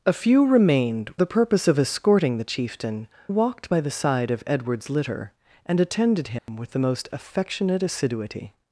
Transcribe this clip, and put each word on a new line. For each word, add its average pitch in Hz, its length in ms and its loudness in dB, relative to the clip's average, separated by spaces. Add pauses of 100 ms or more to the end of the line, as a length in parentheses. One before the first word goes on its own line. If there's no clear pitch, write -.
A 185 100 2
few 269 340 4
remained 135 680 2
the 180 120 0
purpose 233 400 2
of 151 120 4
escorting 143 600 2
the 113 120 -8
Chieftain, 113 560 -6 (180)
walked 220 460 -2
by 170 100 2
the 143 120 -4
side 127 380 0
of 117 160 -2
Edward's 123 440 -4
litter, 135 420 -4 (340)
and 175 140 0
attended 190 500 0
him 113 280 -8
with 117 140 -10
the 131 120 0
most 127 300 -2
affectionate 190 680 -2
assiduity. 117 720 -4 (180)